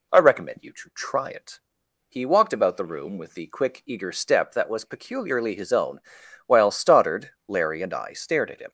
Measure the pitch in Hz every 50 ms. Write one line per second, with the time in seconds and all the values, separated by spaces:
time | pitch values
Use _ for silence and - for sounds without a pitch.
0 | _ _ - 185 165 143 120 - 90 - - - - - _ - - _ _ -
1 | - - - 135 135 - - - _ - - _ _ _ _ _ _ _ _ _
2 | _ _ _ 123 127 131 175 208 220 214 - 107 104 92 90 - 95 82 82 71
3 | 71 85 101 95 80 - - - 82 - - - 139 127 - - _ - 123 98
4 | 98 90 - - - - 143 101 80 - - 120 - - 113 110 - _ 139 -
5 | - - 240 269 226 160 135 120 117 113 95 98 95 - 123 107 80 65 69 -
6 | _ - - - - - - _ _ - 123 113 104 101 - - - 185 160 127
7 | - 82 80 104 - - _ _ _ - 98 92 82 78 80 80 92 90 - -
8 | - - - - - - 165 147 113 82 - _ - -